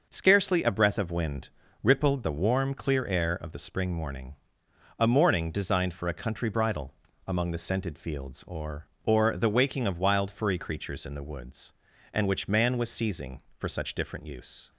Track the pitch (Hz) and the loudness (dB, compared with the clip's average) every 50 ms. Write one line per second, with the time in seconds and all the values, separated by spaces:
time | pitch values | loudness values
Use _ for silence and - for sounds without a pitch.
0 | _ _ - - - 185 196 202 - - 185 170 - 117 92 107 107 104 - - | _ _ -6 2 6 6 6 6 4 2 0 2 2 2 4 4 4 4 4 2
1 | 95 85 87 85 82 76 71 67 - - _ _ _ _ _ _ - 107 135 131 | -2 0 0 0 0 0 -2 -4 -8 -12 _ _ _ _ _ _ 4 4 4 6
2 | 151 143 139 135 113 82 73 73 90 110 123 135 135 135 135 - - 139 135 131 | 4 2 2 2 -2 -2 0 2 2 2 2 2 0 -2 -4 -2 0 2 2 2
3 | - - 95 87 85 85 87 - - 80 - - - - - 95 92 92 87 82 | 2 0 0 2 2 0 0 -2 -4 -8 -6 -6 -6 -4 -2 -2 -2 0 -2 -2
4 | 80 71 67 65 64 64 67 _ _ _ _ _ _ _ _ _ _ - - - | -4 -4 -6 -8 -10 -12 -14 _ _ _ _ _ _ _ _ _ _ -20 -2 0
5 | 113 117 120 139 170 170 110 85 82 82 80 101 95 - 101 92 92 92 85 - | 2 4 6 6 6 4 4 2 0 0 -2 -2 0 2 2 2 2 0 -2 -2
6 | 87 87 85 - - 113 110 - 123 113 98 117 110 113 98 78 67 71 _ _ | -4 -4 -4 -2 -4 -6 -4 -2 -4 -2 0 0 0 0 -2 -4 -6 -8 _ _
7 | _ _ _ _ _ - 92 87 87 87 85 85 - - 95 95 90 90 73 - | _ _ _ _ _ -2 -2 0 0 0 -2 -2 -2 0 -2 -2 -2 -4 -8 -6
8 | - 85 76 69 67 67 - - - - 87 80 78 76 76 73 - _ _ _ | -6 -6 -6 -4 -6 -8 -10 -12 -12 -10 -8 -6 -6 -6 -8 -8 -12 _ _ _
9 | _ - 110 110 107 110 - 90 110 110 104 120 135 135 - 139 123 101 90 85 | _ 4 4 6 6 4 2 2 2 4 4 4 2 2 0 -2 -2 -2 0 2
10 | 92 98 101 101 101 98 - - 110 101 95 87 - - 80 73 - - 71 67 | 2 2 4 2 0 -2 -4 -2 0 0 0 0 -2 -6 -6 -6 -4 -8 -8 -8
11 | - 69 71 71 71 76 73 67 64 64 - - - - _ _ _ _ _ _ | -6 -8 -8 -8 -6 -8 -8 -8 -10 -12 -12 -12 -14 -14 _ _ _ _ _ _
12 | _ - - 110 104 98 98 - - - 104 110 117 123 127 120 120 113 - - | _ -6 -2 0 0 0 0 -2 0 0 2 2 2 2 0 0 -2 -2 -2 0
13 | 117 110 90 - 73 64 65 65 _ - - _ - 90 - - 76 - - - | 0 -2 -2 -4 -6 -8 -10 -12 _ -20 -10 _ -6 -4 -4 -4 -6 -4 -4 -4
14 | 76 - - 76 76 78 69 62 - - - - - - _ | -6 -4 -6 -10 -8 -10 -10 -10 -10 -10 -12 -12 -12 -14 _